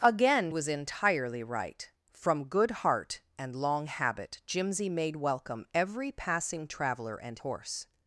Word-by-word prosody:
Again 240 Hz, -2 st, +7 dB
was 160 Hz, -2 st, -1 dB
entirely 145 Hz, -4 st, +2 dB
right. 115 Hz, -2 st, -6 dB, 0.2 s
From 150 Hz, -5 st, 0 dB
good 220 Hz, -, +3 dB
heart -, -, +2 dB, 0.2 s
and 130 Hz, -1 st, -7 dB
long 145 Hz, +3 st, 0 dB
habit 125 Hz, -5 st, -2 dB
Jimsy 195 Hz, +2 st, 0 dB
made 160 Hz, -3 st, -1 dB
welcome 130 Hz, -6 st, -2 dB
every 215 Hz, +11 st, +1 dB
passing 170 Hz, -, -1 dB
traveler 120 Hz, -7 st, -2 dB
and 115 Hz, 0 st, -11 dB
horse. 110 Hz, -, -5 dB
155 Hz, 135 wpm, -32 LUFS, 130-185 Hz, 0.2 s, Again